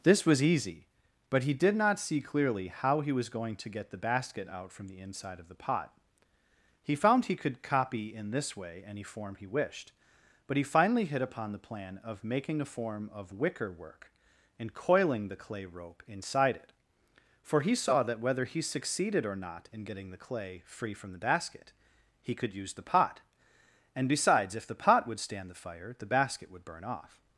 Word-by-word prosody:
This 190 Hz, +3 st, +8 dB
was 155 Hz, -4 st, +7 dB
easy, 135 Hz, -, +2 dB, 0.4 s
but 135 Hz, -1 st, +3 dB
he 145 Hz, +2 st, +2 dB
did 185 Hz, +9 st, +4 dB
not 210 Hz, -1 st, +4 dB
see 160 Hz, -8 st, -1 dB
clearly 135 Hz, -9 st, 0 dB
how 135 Hz, -, +1 dB
he 145 Hz, -1 st, -2 dB
was 125 Hz, -3 st, -1 dB
going 115 Hz, -2 st, -5 dB
to 105 Hz, -, -10 dB
get 105 Hz, -1 st, -9 dB
the 100 Hz, -, -11 dB
basket 115 Hz, -2 st, -2 dB
out 90 Hz, 0 st, -11 dB
from 100 Hz, +1 st, -14 dB
the 95 Hz, 0 st, -16 dB
inside 95 Hz, -1 st, -11 dB
of 85 Hz, -, -19 dB
the 90 Hz, -, -19 dB
pot. -, -, -3 dB, 0.9 s
He 145 Hz, -, -1 dB
found 230 Hz, -, +6 dB
he 190 Hz, -, -1 dB
could 145 Hz, -8 st, -5 dB
copy 130 Hz, -5 st, 0 dB
in 105 Hz, -1 st, -9 dB
this 140 Hz, +3 st, -2 dB
way 95 Hz, -1 st, -12 dB
any 105 Hz, 0 st, -11 dB
form 100 Hz, -1 st, -11 dB
he 100 Hz, -, -15 dB
wished, -, -, -3 dB, 0.6 s
but 140 Hz, -, -2 dB
he 140 Hz, -, +4 dB
finally 175 Hz, -, +5 dB
hit 145 Hz, -6 st, -3 dB
upon 115 Hz, -5 st, -5 dB
the 100 Hz, -, -8 dB
plan 95 Hz, -4 st, -12 dB
of 110 Hz, -4 st, -10 dB
making 135 Hz, +6 st, -2 dB
a 140 Hz, -, -4 dB
form 110 Hz, -4 st, -7 dB
of 100 Hz, -2 st, -13 dB
wicker 120 Hz, -, -2 dB
work 85 Hz, -, -18 dB, 0.4 s
and 115 Hz, -2 st, -9 dB
coiling 170 Hz, -, +4 dB
the 100 Hz, -1 st, -10 dB
clay 100 Hz, -3 st, -10 dB
rope 85 Hz, -1 st, -16 dB
inside 120 Hz, +6 st, +2 dB
it, -, -, -19 dB, 0.7 s
for 150 Hz, -, +3 dB
he 215 Hz, +10 st, +3 dB
saw 245 Hz, -, +4 dB
that 120 Hz, -1 st, -4 dB
whether 130 Hz, +1 st, +1 dB
he 165 Hz, +6 st, -4 dB
succeeded 160 Hz, -, -1 dB
or 100 Hz, -, -4 dB
not 90 Hz, -2 st, -11 dB
in 110 Hz, -2 st, -11 dB
getting 95 Hz, -3 st, -10 dB
the 90 Hz, -, -15 dB
clay 95 Hz, -8 st, -9 dB
free 110 Hz, +1 st, -8 dB
from 100 Hz, -1 st, -14 dB
the 90 Hz, -, -14 dB
basket -, -, -1 dB, 0.5 s
he 120 Hz, -, -4 dB
could 120 Hz, -5 st, -4 dB
use 95 Hz, -1 st, -8 dB
the -, -, -14 dB
pot, -, -, +4 dB, 0.8 s
and 130 Hz, 0 st, +1 dB
besides 135 Hz, -8 st, +5 dB
if 115 Hz, -, -8 dB
the -, -, -8 dB
pot -, -, +6 dB
would -, -, -7 dB
stand 95 Hz, -4 st, -7 dB
the -, -, -19 dB
fire 90 Hz, +10 st, -13 dB
the 105 Hz, -, -11 dB
basket 135 Hz, +4 st, +1 dB
would 90 Hz, -1 st, -19 dB
burn 85 Hz, -1 st, -14 dB
off. -, -, -9 dB
115 Hz, 205 wpm, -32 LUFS, 95-140 Hz, 0.9 s, This